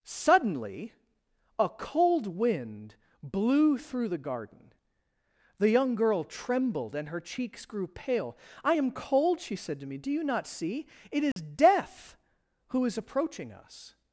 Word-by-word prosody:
Suddenly 215 - +2 0.7
a - - +4
cold 340 -5 +2
wind 120 - -3 0.3
blew 265 - +3
through 250 -4 -4
the 175 - -2
garden. 130 -7 -9 0.9
The 210 +2 +5
young 250 +2 +4
girl 220 -6 +2
trembled 245 - -2
and 150 0 -5
her 170 +2 -6
cheeks 230 +7 -8
grew 200 -4 -5
pale. 235 +8 -4 0.3
"I - - +4
am 275 -6 +1
cold," 285 +7 +2
she 205 - -6
said 150 -5 -7
to - - -11
me, 135 0 -9
"do 140 - -8
you 300 +3 -1
not 260 -6 -1
see? 230 - -6 0.2
It 295 0 +1
is 270 -11 -1
Death 240 - +3 0.5
who 255 0 0
is 235 -4 -2
approaching 275 +8 -4
us." - - -19
230 Hz, 150 wpm, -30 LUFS, 165-275 Hz, 0.9 s, The